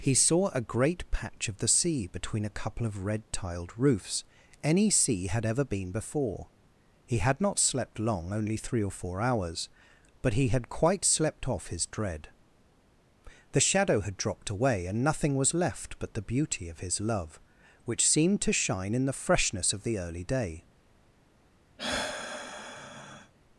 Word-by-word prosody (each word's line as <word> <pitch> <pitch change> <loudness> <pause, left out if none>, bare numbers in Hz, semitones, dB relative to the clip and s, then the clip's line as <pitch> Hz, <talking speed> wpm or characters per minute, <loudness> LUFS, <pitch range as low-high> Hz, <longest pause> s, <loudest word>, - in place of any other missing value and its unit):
He 135 -2 +2
saw 175 +10 +7
a 130 - -2
great 130 - -1
patch - - -5
of 110 -5 -8
the 115 - -3
sea 140 - +5
between 90 +4 -6
a 105 -1 -7
couple 110 +2 -5
of 100 -3 -8
red 110 +2 -5
tiled 85 +2 -7
roofs; 130 -5 +1 0.4
any 185 +9 +4
sea 95 - +5
had 115 +4 -2
ever 115 +6 +1
been 100 -8 -6
before. 120 +5 -4 0.6
He 120 - -1
had 135 +3 +1
not 200 0 +1
slept 130 -3 +2
long 105 -5 -3
only 110 0 -2
three 110 +1 -3
or 100 -2 -3
four 90 +1 -8
hours; 110 -9 -1 0.5
but - - 0
he 135 -1 +3
had 125 -2 -2
quite 170 +3 +2
slept 155 -4 +3
off 125 - -4
his 85 -1 -2
dread. 85 -9 -7 1.2
The 140 - +6
shadow 195 - +4
had 100 -2 -7
dropped - - -4
away 110 -3 0
and 110 +7 -2
nothing 155 -1 +1
was 135 +2 +4
left 170 0 -3
but - - -9
the 110 -4 -8
beauty 120 - -2
of 85 0 -16
his 90 +1 -2
love, 100 -8 -4 0.4
which 115 -2 +3
seemed 175 +6 +5
to 215 - +1
shine 95 - +1
in 125 +2 +1
the 135 0 -2
freshness 110 - +3
of 105 -1 -10
the 115 -2 -2
early 85 0 -8
day. 90 -8 -4
115 Hz, 165 wpm, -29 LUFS, 95-140 Hz, 1.2 s, saw